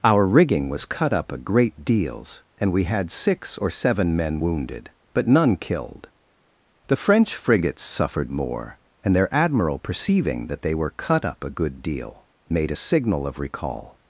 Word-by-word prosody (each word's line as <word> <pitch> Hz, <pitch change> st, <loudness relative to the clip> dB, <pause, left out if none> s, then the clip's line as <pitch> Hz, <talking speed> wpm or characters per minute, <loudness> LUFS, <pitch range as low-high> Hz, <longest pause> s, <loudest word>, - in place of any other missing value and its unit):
Our 105 Hz, -3 st, +6 dB
rigging 100 Hz, -, +5 dB
was 70 Hz, +1 st, -4 dB
cut -, -, -1 dB
up -, -, -2 dB
a -, -, -7 dB
great 115 Hz, -, +1 dB
deals, 105 Hz, -, -2 dB
and 100 Hz, -2 st, +1 dB
we 95 Hz, +1 st, +2 dB
had 95 Hz, -2 st, -2 dB
six -, -, -1 dB
or -, -, -1 dB
seven 85 Hz, -5 st, +1 dB
men 80 Hz, -2 st, -2 dB
wounded, 80 Hz, -6 st, -4 dB, 0.2 s
but -, -, 0 dB
none 130 Hz, -, +6 dB
killed. -, -, -7 dB, 0.8 s
The 135 Hz, -, +3 dB
French 210 Hz, +9 st, +4 dB
frigates 100 Hz, -8 st, +1 dB
suffered -, -, -3 dB
more, 70 Hz, -3 st, -6 dB, 0.2 s
and 95 Hz, -, +3 dB
their 95 Hz, +4 st, +2 dB
admiral 135 Hz, -, +2 dB
perceiving 90 Hz, -, -1 dB
that -, -, -7 dB
they 80 Hz, -, -1 dB
were 80 Hz, -1 st, -2 dB
cut 160 Hz, -1 st, 0 dB
up -, -, -6 dB
a 70 Hz, -, -6 dB
good 70 Hz, -2 st, -4 dB
deal, 70 Hz, -4 st, -7 dB, 0.2 s
made 80 Hz, -2 st, 0 dB
a 75 Hz, -, -3 dB
signal 70 Hz, -1 st, +2 dB
of 70 Hz, 0 st, -7 dB
recall. 70 Hz, -, -8 dB
85 Hz, 175 wpm, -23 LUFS, 75-115 Hz, 0.8 s, Our